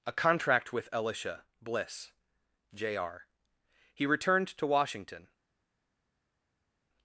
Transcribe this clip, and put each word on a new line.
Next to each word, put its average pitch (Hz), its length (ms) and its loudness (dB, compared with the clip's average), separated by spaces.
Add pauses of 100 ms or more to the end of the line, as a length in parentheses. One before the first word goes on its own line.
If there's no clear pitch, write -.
A 123 40 -4
CONTRACT 156 600 2
WITH 117 180 -4
ELISHA 107 540 -4 (160)
BLISS, 113 520 -6 (600)
J 104 240 -2
R. 87 300 -6 (680)
He 143 140 -2
returned 185 400 4
to - 180 -4
Washington 117 600 0 (1800)